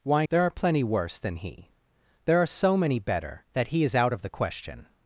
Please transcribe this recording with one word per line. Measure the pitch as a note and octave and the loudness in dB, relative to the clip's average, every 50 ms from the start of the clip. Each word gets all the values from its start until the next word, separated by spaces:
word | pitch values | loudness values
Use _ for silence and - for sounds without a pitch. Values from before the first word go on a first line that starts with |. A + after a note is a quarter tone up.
| _ | _
"Why? | C3+ D3 D3+ D#3 - | 2 2 2 2 2
There | E3 E3+ | 2 2
are | F3+ F3 | 2 2
plenty | - - - F3+ D#3+ D3 | 0 0 0 2 2 2
worse | B2+ G#2+ A2 G2+ E2+ E2+ - | 2 2 0 0 -2 -2 -6
than | - - G#2 E2+ | -6 -6 -6 -6
he." | E2 F#2+ F2+ - - - _ _ _ _ _ _ _ _ _ _ _ _ | -6 -10 -12 -14 -14 -20 _ _ _ _ _ _ _ _ _ _ _ _
"There | - E3 F3 | 2 4 4
are | F3+ | 4
so | F3+ - - - F#3+ F#3+ | 2 0 2 2 2 4
many | F#3+ F3 D3+ C3 A#2 | 4 2 2 0 0
better, | G2+ - G2 E2+ D#2+ C#2+ C#2+ - _ _ | 0 -2 -2 -2 -2 -6 -14 -16 _ _
that | _ C3 A#2+ - | _ -4 -4 -2
he | D3+ E3 | 0 0
is | D#3 B2+ G2+ | 0 2 2
out | B2 A#2+ B2 | 2 2 2
of | B2 G#2 | 0 -4
the | - G2 | -8 -12
question." | - - A#2 E2+ - - - - C2+ A#1 - _ _ _ _ | -4 -4 -4 -4 -4 -10 -12 -12 -16 -16 -20 _ _ _ _